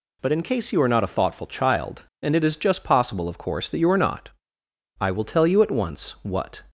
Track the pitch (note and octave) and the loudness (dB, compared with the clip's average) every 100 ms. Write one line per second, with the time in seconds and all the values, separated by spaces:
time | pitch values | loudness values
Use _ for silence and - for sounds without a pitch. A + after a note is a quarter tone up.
0 | _ _ C3+ D#3 E3 B3+ - F#3 B2+ A#2 | _ _ -2 -2 0 -4 0 2 4 2
1 | G2 - F#2 - - - C3 G2 A#1 - | 2 0 -2 -2 -14 -2 0 0 -4 -12
2 | - _ D3 E3 D#3 D3+ F#3+ F#3 - C3+ | -20 _ 0 2 0 0 -2 -2 2 2
3 | - F#2+ E2+ E2+ - D#2+ - D#3+ E3 F#3+ | 2 -2 -4 -4 -6 -4 -4 0 2 2
4 | B2 - - _ _ _ _ _ _ _ | 0 -2 -16 _ _ _ _ _ _ _
5 | G2 F#2+ G#2+ E3+ E3 G3 A3 B2+ F2 C#2+ | -2 -2 0 2 4 4 2 0 -2 -6
6 | - - G#2 F2+ - - - | -12 -10 -4 -4 -4 -14 -18